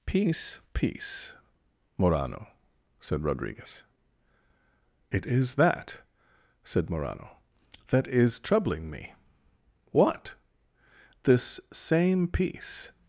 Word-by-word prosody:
"Peace, 190 -4 0
peace, 410 +4 -3 0.6
Morano," 80 -9 0 0.5
said 75 0 -4
Rodriguez. 75 - -6 1.3
"It 95 - -2
is 125 0 +1
that," - - +2 0.6
said - - -1
Morano, - - -7 0.5
"that 130 +1 +3
is 120 -2 +4
troubling 195 - 0
me." 75 -4 -13 0.8
"What?" - - +2 0.9
"This 125 -1 +4
same 175 +2 +3
peace." 395 - -3
130 Hz, 85 wpm, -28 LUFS, -, 1.3 s, is